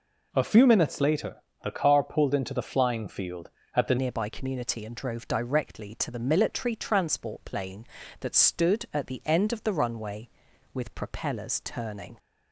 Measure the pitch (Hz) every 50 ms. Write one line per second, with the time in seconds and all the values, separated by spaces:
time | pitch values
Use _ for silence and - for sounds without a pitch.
0 | _ _ _ _ _ _ _ 135 123 - - 220 269 247 226 202 160 139 - -
1 | 139 147 156 - - 95 - - _ _ _ _ - 107 - - - 143 147 143
2 | 135 - - 156 151 135 143 139 127 - 123 127 113 - - 139 127 123 120 113
3 | 107 95 - - 95 90 87 87 82 - _ _ _ _ _ - 123 - 131 123
4 | 135 127 - 120 107 107 - - 131 131 135 127 120 - - 113 104 110 120 -
5 | - 127 117 117 - _ 123 113 120 120 135 151 - - - - 107 104 117 -
6 | - - 120 120 117 131 156 180 214 - - - - 247 226 - - - 214 196
7 | 180 156 - - - 110 110 - _ - - 104 98 95 95 101 117 - - -
8 | - - - - - 123 - - - - - - 170 170 202 233 - _ - 147
9 | 131 - 131 - - 151 160 175 202 214 233 214 - 220 190 160 127 117 117 113
10 | 110 104 101 107 120 _ _ _ _ _ _ _ _ _ _ 131 123 - - -
11 | - - - - - 147 127 107 101 104 - - _ - - 131 117 110 104 101
12 | - - 113 - _ _ _ _ _ _